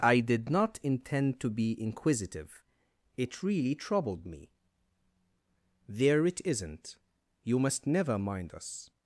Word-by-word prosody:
"I 120 +1 +8
did 115 +1 +1
not 210 +7 +2
intend 135 -1 0
to 130 -2 -1
be 110 0 -1
inquisitive 110 - -2 0.5
it 125 +7 -4
really 155 -9 +1
troubled 150 - -2
me." 80 -5 -15 1.4
"There 140 +9 +4
it 180 0 0
isn't. 90 - -4 0.5
You 120 +2 +2
must 135 0 +1
never 150 - +2
mind 100 -4 -5
us. - - -10
125 Hz, 125 wpm, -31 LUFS, 105-145 Hz, 1.4 s, I